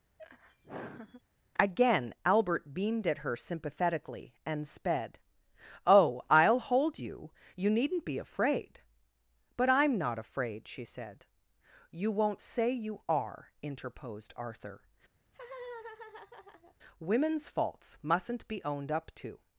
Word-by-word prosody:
Again 200 - +4
Albert 175 -7 +3
beamed 215 +3 -2
at 150 - +1
her 120 - -4
sympathetically, 160 -4 -4
and 150 -1 -4
sped: - - -2 0.7
"Oh, 170 -11 +8
I'll 165 +11 +8
hold 260 +6 +1
you. - - -10 0.2
You 190 +3 0
needn't 285 +11 +1
be 135 - -4
afraid." - - -2 0.7
"But 250 +1 +2
I'm 275 -1 +5
not 120 - -2
afraid," 110 -1 -6
she - - -8
said. - - -9 0.7
"You 200 +6 -2
won't 210 -1 0
say 235 0 +2
you 215 -4 -5
are," 160 -3 -2
interposed 125 -6 -10
Arthur. 120 -1 -11 2.1
"Women's 290 - +1
faults - - -3
mustn't 180 +10 -1
be 215 -2 -7
owned 145 0 -5
up 160 +1 -4
to." - - -11
180 Hz, 110 wpm, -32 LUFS, 145-225 Hz, 2.1 s, Oh